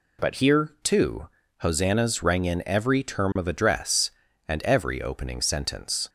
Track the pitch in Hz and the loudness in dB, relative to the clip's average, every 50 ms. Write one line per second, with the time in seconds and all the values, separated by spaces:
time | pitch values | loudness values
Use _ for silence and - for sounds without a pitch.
0 | _ _ _ - - 69 - - 131 135 147 151 151 - _ _ _ - 202 208 | _ _ _ -4 -4 -4 0 2 4 4 6 4 2 -2 _ _ _ 2 4 4
1 | 131 67 55 53 - - _ _ _ _ _ _ - 87 82 82 95 92 101 113 | 2 2 -2 -8 -12 -14 _ _ _ _ _ _ -2 0 0 2 2 2 2 2
2 | 117 117 113 - - 85 90 92 92 87 87 87 - - 95 107 107 127 135 135 | 2 0 -2 0 2 2 2 2 0 0 -2 -2 -2 0 -2 0 2 2 0 0
3 | 131 - - - 98 95 98 98 85 87 80 - 110 107 80 - - - - - | 0 -4 -4 -2 0 0 0 0 -2 -2 -2 2 2 2 2 0 -2 -2 0 0
4 | - - _ _ _ _ _ _ _ - 78 78 - 101 131 131 - 64 65 64 | 0 -2 _ _ _ _ _ _ _ -6 -4 -2 2 2 2 2 2 -2 -4 -4
5 | 57 58 65 - - 64 64 62 - - - 73 69 - - 50 - - - - | -4 -6 -6 -6 -8 -8 -6 -4 -2 -2 -2 -2 -4 -6 -8 -10 -8 -6 -6 -6
6 | - - | -4 -6